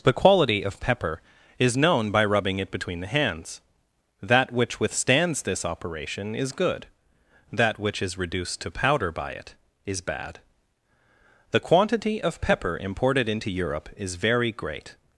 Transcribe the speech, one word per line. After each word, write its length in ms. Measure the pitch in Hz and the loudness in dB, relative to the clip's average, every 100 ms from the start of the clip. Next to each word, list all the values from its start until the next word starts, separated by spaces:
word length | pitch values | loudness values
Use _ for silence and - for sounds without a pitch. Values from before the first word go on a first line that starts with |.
The 100 | 135 | 2
quality 500 | - 190 196 131 104 | 6 6 8 4 2
of 180 | 98 - | -2 -4
pepper 420 | - 123 85 78 _ _ _ _ | -2 -2 -2 -6 _ _ _ _
is 180 | 123 | 0
known 340 | 120 160 147 107 | 4 4 4 2
by 120 | 107 | 2
rubbing 360 | 107 101 95 95 | 4 2 2 -2
it 120 | 95 | -4
between 300 | 95 - 87 | -6 -6 -8
the 60 | 95 | -4
hands: 540 | 143 131 80 80 - _ _ _ _ _ _ | -2 0 -4 -12 -18 _ _ _ _ _ _
that 300 | 98 123 127 | 4 4 4
which 280 | 123 117 - | 0 0 0
withstands 640 | 107 - - 131 175 139 | -2 0 2 4 4 -2
this 240 | - 92 | -4 -4
operation 720 | 87 82 90 80 69 - 104 | -4 -6 -8 -8 -8 -8 -6
is 180 | 110 131 | -4 -6
good, 340 | 131 180 71 - _ _ _ _ _ _ | -2 -2 -2 -10 _ _ _ _ _ _
that 280 | 110 113 - | 0 0 2
which 220 | 104 - | -4 -2
is 160 | 95 90 | -6 -4
reduced 440 | 90 92 87 - | -4 -4 -6 -8
to 100 | 90 | -8
powder 400 | - 127 143 90 | -2 0 0 -2
by 200 | 78 71 | -4 -8
it 240 | - - - _ _ | -10 -16 -20 _ _
is 160 | - 95 | -8 -6
bad. 380 | - 73 - - _ _ _ _ _ _ _ _ _ _ _ | -6 -6 -10 -14 _ _ _ _ _ _ _ _ _ _ _
The 80 | - | -2
quantity 600 | - 170 208 226 214 214 | 4 4 6 0 -2 -2
of 180 | 170 - | -4 -2
pepper 360 | - - 92 82 | -2 0 -2 -4
imported 500 | 98 98 127 135 113 | -6 -2 0 2 0
into 240 | 107 113 | -2 -4
Europe 380 | 90 85 76 - - | -2 -2 -4 -8 -10
is 180 | 98 | -8
very 360 | 87 107 120 120 | -2 2 2 0
great. 440 | 104 80 73 - - _ | -4 -8 -8 -14 -20 _